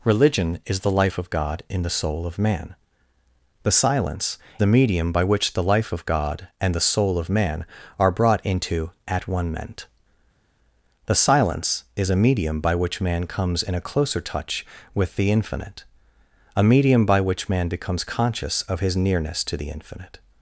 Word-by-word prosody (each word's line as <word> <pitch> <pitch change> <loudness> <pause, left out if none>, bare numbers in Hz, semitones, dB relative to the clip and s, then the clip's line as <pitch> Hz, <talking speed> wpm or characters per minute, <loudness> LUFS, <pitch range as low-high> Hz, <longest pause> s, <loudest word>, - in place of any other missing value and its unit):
Religion 105 - +3
is 95 - -2
the 95 0 0
life 95 -2 +2
of 90 0 -8
God 80 0 -3
in 95 -2 -3
the 85 - -3
soul 80 -1 -2
of 85 +2 -8
Man. 105 -4 -1 0.9
The - - 0
Silence - - +2 0.2
the 105 - +3
medium 100 -8 +4
by 85 0 +2
which 100 +2 +2
the 90 - -1
life 105 +3 +1
of 85 -1 -6
God 80 +3 -3
and 95 -3 0
the 85 - -3
soul 95 -1 +3
of 85 0 -4
man 95 -6 -1 0.3
are 95 -1 +4
brought 110 +1 +2
into 85 -4 -2 0.2
At 90 0 -4
one 90 -3 -3
ment. - - -10 1.2
The - - 0
Silence - - +3
is 100 -2 -2
a 95 - +2
medium 95 - +2
by 85 +1 +2
which 90 +2 -2
man 90 -1 -1
comes 90 -2 -1
in 95 - -5
a 90 - -3
closer 145 0 -1
touch - - -5 0.3
with 95 -3 -2
the 100 0 +1
Infinite; 100 -2 -3 0.7
a 100 - +4
medium 130 0 +6
by 100 -1 +4
which 95 +1 -2
man 90 -2 0
becomes 90 0 -4
conscious 115 -1 -1
of 95 -2 -5
his 95 -1 -1
nearness 90 -4 0
to - - -5
the 75 0 -8
Infinite. 75 +1 -14
95 Hz, 180 wpm, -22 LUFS, 85-100 Hz, 1.2 s, medium